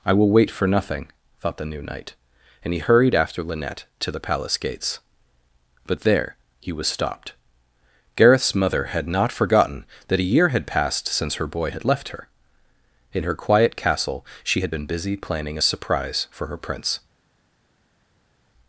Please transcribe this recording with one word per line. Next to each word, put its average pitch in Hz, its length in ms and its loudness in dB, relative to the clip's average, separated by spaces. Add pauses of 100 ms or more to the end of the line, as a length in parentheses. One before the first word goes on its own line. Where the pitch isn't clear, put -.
'I 98 80 4
will 104 160 6
wait 110 200 6
for - 180 -2
nothing,' 95 440 -2 (280)
thought - 180 -6
the 78 80 -6
new 78 160 -8
knight, 65 340 -12 (480)
and 85 100 -2
he 85 60 -2
hurried 117 360 4
after 82 280 0
Lynette 80 420 -8 (140)
to - 120 -4
the 73 80 -8
palace - 380 -4
gates, - 420 -6 (840)
but 90 160 -2
there 101 360 2 (220)
he - 120 -8
was 76 160 -4
stopped. - 460 -4 (840)
Gareth's 120 400 6
mother 92 300 0
had 78 220 -4
not 98 240 0
forgotten 98 540 2 (220)
that 92 120 2
a 92 140 0
year 170 160 4
had 110 180 -2
passed - 400 -2
since - 280 -4
her 80 120 -4
boy 80 240 -4
had - 140 -10
left 139 240 -2
her. - 180 -14 (880)
In 87 100 -2
her 85 120 -2
quiet 107 400 2
castle 73 500 -2 (180)
she - 180 -2
had 90 120 -2
been 76 180 -4
busy 85 300 -4
planning 76 420 -6
a - 40 0
surprise - 720 -2
for - 180 -8
her 80 100 -8
prince. - 420 -6 (1700)